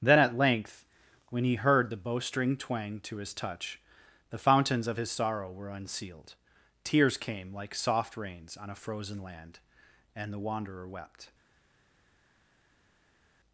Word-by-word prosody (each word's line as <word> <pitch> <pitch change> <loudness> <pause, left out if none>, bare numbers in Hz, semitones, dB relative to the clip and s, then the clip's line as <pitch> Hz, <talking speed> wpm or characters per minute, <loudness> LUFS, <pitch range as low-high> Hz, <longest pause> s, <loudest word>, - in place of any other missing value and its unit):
Then 145 +5 +10
at 125 -5 +6
length, 125 -6 +2 0.4
when 120 0 -1
he 125 -1 +3
heard 125 +1 +5
the 115 - -6
bowstring 125 +5 -1
twang 110 -5 -5
to 110 +3 -9
his 100 -3 -7
touch, - - -7 0.5
the - - -8
fountains 135 -3 +5
of 115 0 -2
his 115 -1 -3
sorrow 110 -5 -2
were 100 +2 -11
unsealed; 95 -4 -9 0.5
tears 145 -4 +5
came 100 -5 -8
like 100 0 -10
soft 115 0 0
rains 90 -6 -10
on 105 0 -12
a 100 - -10
frozen 105 -1 -8
land, 85 -2 -16 0.5
and 105 0 -8
the 105 - -8
Wanderer 100 -4 -6
wept. 95 -1 -14
110 Hz, 140 wpm, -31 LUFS, 100-120 Hz, 0.5 s, Then